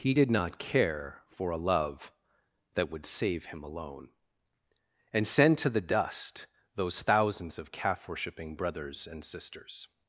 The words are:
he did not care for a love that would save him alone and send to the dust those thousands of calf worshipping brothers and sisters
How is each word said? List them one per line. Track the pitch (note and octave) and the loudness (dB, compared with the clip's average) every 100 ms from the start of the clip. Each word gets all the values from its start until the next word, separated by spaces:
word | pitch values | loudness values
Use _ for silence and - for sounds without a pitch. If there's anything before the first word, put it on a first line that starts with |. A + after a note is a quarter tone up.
he | C3+ | 4
did | C3+ C3+ | 4 6
not | A2+ F2 - | 4 2 -4
care | - C#3 F#2 D2+ C#2+ - _ | 0 2 2 0 -8 -14 _
for | - F2+ | -6 -4
a | E2 | 0
love | F2 F2 D2+ C#2 - _ _ _ _ _ _ | 2 2 2 -6 -18 _ _ _ _ _ _
that | - F2 | -4 -2
would | D#2+ | -4
save | D2 - G#2+ E2+ - | -4 -2 0 -2 -6
him | D#2+ | -12
alone | D2 E2 D#2 C#2 C2+ _ _ _ _ _ _ _ _ _ _ | -8 -8 -8 -12 -16 _ _ _ _ _ _ _ _ _ _
and | A2 G#2+ | -2 2
send | - D3+ D#3 | 8 8 6
to | C#3+ | 2
the | A2 | 0
dust | E2+ G#2+ F#2 - - - - _ _ | 2 0 0 -6 -8 -12 -18 _ _
those | - F2+ - | -4 -2 -2
thousands | - G#2+ G#2+ G2+ F2 - | 2 4 4 -2 -8 -10
of | D#2 | -12
calf | - G2+ F2 - | -4 -2 -2 -6
worshipping | D#2+ F2 - D#2+ D#2 | -8 -8 -8 -10 -4
brothers | F2 D#2+ C#2+ C#2+ - | -4 -4 -8 -8 -8
and | D#2+ | -8
sisters | - F2 - - - - - _ | -8 -8 -10 -12 -14 -12 -12 _